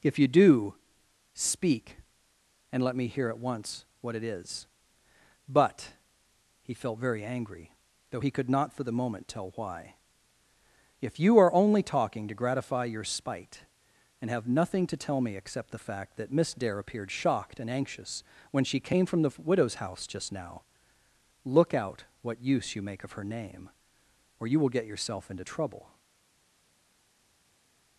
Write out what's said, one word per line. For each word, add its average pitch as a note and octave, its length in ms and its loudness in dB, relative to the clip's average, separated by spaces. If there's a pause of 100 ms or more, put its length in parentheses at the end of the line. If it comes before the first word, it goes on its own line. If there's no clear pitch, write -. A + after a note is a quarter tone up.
If C#3+ 140 2
you C#3+ 100 6
do, C3 480 8 (600)
speak, - 600 0 (720)
and B2+ 120 0
let B2+ 120 0
me B2+ 100 -2
hear A#2+ 240 -4
at A2+ 80 -6
once A#2 480 -8 (160)
what A#2 140 -8
it A2 80 -6
is. G2+ 420 -8 (800)
But" C3+ 460 0 (720)
he B2 100 -10
felt A2+ 260 -6
very A#2 240 -2
angry, G#2 480 -10 (380)
though A#2+ 120 -6
he C3+ 120 0
could B2 180 -4
not C3+ 240 0
for C#3 120 -8
the A#2+ 80 -4
moment A#2+ 340 -4
tell F#2+ 300 -10
why F2+ 380 -10 (1040)
"if - 180 -6
you G#3 180 8
are F#3 160 10
only G#3 300 6
talking A2 460 -2
to G#2+ 120 -10
gratify B2 440 -2
your A2 180 -6
spite, - 600 -10 (560)
and A2+ 100 -4
have A#2 160 -2
nothing E3+ 400 2
to D3+ 100 -4
tell C#3 240 -2
me A2+ 140 -2
except - 380 -10
the A2+ 60 -12
fact G2 380 -10
that A2 140 -8
Miss D#3 240 0
Dare A2 240 -4
appeared G2+ 320 -10
shocked - 480 -2
and A2+ 100 -8
anxious - 540 -6 (300)
when C3+ 100 2
she C3+ 160 0
came F3+ 260 2
from E3+ 180 2
the C#3 140 2
widow's D#3+ 380 2
house F#2 320 -10
just - 240 -10
now, E2+ 320 -12 (840)
look D#3 300 6
out G#2 300 -4 (180)
what A#2+ 200 -6
use C3 340 0
you G2+ 60 -6
make G2+ 200 -8
of G2+ 100 -14
her G#2 120 -8
name, G#2 460 -10 (680)
or A2+ 80 -6
you D3 140 2
will C#3 80 4
get A#2+ 180 -2
yourself G#2 420 -8
into F#2 160 -10
trouble. - 500 -8 (2000)